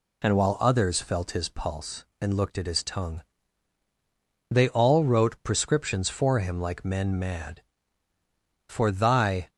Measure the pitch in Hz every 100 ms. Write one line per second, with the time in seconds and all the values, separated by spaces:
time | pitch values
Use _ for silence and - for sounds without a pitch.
0 | _ _ 110 101 98 101 120 123 95 85
1 | - 90 90 92 82 - 90 80 - -
2 | _ _ 104 98 98 - 87 82 - -
3 | 87 80 - _ _ _ _ _ _ _
4 | _ _ _ _ _ 120 127 117 123 156
5 | 147 117 113 - - 107 - 151 - 95
6 | 95 - 135 127 90 87 87 87 95 95
7 | 98 92 92 85 78 82 _ _ _ _
8 | _ _ _ _ _ _ _ - 110 95
9 | 113 127 104 92 -